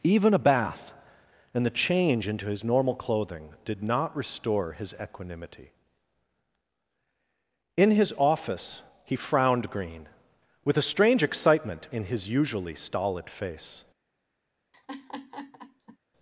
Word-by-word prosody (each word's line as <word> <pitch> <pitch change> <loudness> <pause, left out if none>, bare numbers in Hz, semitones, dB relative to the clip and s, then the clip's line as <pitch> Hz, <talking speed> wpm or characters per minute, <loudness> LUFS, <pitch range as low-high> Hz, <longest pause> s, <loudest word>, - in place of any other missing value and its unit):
Even 210 +5 +5
a 190 - +5
bath 125 -8 +1 0.6
and 120 0 0
the - - +2
change 125 - +2
into 105 -1 -5
his 105 0 -5
normal 125 +2 +2
clothing 105 -11 -4 0.2
did 105 -2 -7
not 120 +10 -1
restore 105 - -3
his - - -9
equanimity. 85 -3 -14 2.1
In 200 +4 +7
his 210 -2 +4
office 155 +3 0 0.2
he 130 - -3
frowned 130 -5 +1
Green, 80 -6 -9 0.6
with 145 +1 +1
a - - +5
strange 205 - +4
excitement 155 -1 +2
in 115 -4 -5
his 105 -3 -5
usually 110 - -1
stolid - - -4
face. - - -9
120 Hz, 110 wpm, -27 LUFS, 105-155 Hz, 2.1 s, In